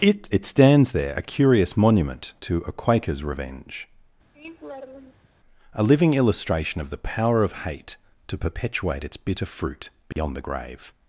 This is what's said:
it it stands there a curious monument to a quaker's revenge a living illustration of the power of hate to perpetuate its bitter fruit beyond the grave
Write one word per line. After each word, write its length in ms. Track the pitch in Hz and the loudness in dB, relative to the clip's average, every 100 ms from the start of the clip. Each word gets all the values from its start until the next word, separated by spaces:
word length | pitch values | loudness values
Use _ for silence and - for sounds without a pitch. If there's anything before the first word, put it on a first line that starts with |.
it 260 | 202 202 - | 4 2 -2
it 160 | 98 - | 0 2
stands 480 | - 135 143 131 | 6 8 8 6
there 200 | 80 71 67 | 2 -2 -6
a 40 | |
curious 540 | - - 135 117 87 - | -6 2 4 6 4 4
monument 560 | 107 107 71 65 - _ - | 6 6 2 -6 -16 _ -4
to 160 | 85 - | -4 -4
a 60 | |
quaker's 500 | - - 117 - 71 | -6 0 0 0 -6
revenge 680 | 73 67 65 65 - - - _ _ _ _ 294 320 330 302 269 262 269 262 _ _ _ _ _ _ | -6 -8 -10 -12 -16 -18 -18 _ _ _ _ _ -20 -18 -16 -16 -16 -20 -20 _ _ _ _ _ _
a 100 | - | -4
living 300 | 107 147 170 | 2 4 4
illustration 680 | 135 120 - - 82 80 85 | 4 2 2 -2 -2 -2 -8
of 100 | 69 | -8
the 140 | - | -8
power 400 | - - 117 117 | -8 -2 0 2
of 200 | 101 - | 0 -4
hate 340 | 101 73 - - _ _ - | -10 -10 -14 -18 _ _ -12
to 100 | - | -6
perpetuate 680 | 85 - 120 - 90 71 | -4 -4 -6 -4 -4 -4
its 140 | 71 - | -8 -8
bitter 280 | - 95 92 | -6 -6 -6
fruit 440 | - 71 67 - _ _ | -6 -8 -6 -16 _ _
beyond 260 | 78 78 | -6 -4
the 140 | 65 - | -6 -8
grave 460 | 67 62 65 - _ | -8 -10 -16 -20 _